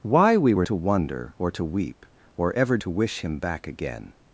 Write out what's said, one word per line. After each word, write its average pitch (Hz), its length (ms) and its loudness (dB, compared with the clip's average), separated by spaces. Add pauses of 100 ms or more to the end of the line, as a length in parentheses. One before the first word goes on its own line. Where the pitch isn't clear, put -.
Why 180 360 4
we 135 160 6
were 92 160 4
to 104 100 -2
wonder 80 600 0
or 90 140 -2
to - 120 -6
weep. 80 420 -4 (320)
Or 87 160 0
ever 123 260 2
to 95 120 -6
wish 104 300 -2
him 78 180 -4
back 85 280 -6
again. 62 480 -10 (180)